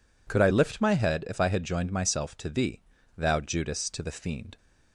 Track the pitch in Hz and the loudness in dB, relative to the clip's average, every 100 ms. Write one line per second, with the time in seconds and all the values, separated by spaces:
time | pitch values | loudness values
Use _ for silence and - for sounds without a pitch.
0 | _ _ - 101 98 101 156 - 214 185 | _ _ -2 4 6 6 2 2 2 4
1 | 101 80 - - 92 98 80 87 90 98 | 2 0 -4 0 2 2 0 -2 0 0
2 | 90 78 73 - 80 90 107 - _ _ | 0 -2 -4 -8 -6 -2 -2 -4 _ _
3 | _ - 80 78 71 85 73 73 - - | _ -2 0 2 0 -4 -2 -4 -6 -8
4 | 80 - 90 69 90 - _ _ _ | -10 -8 -8 -8 -10 -20 _ _ _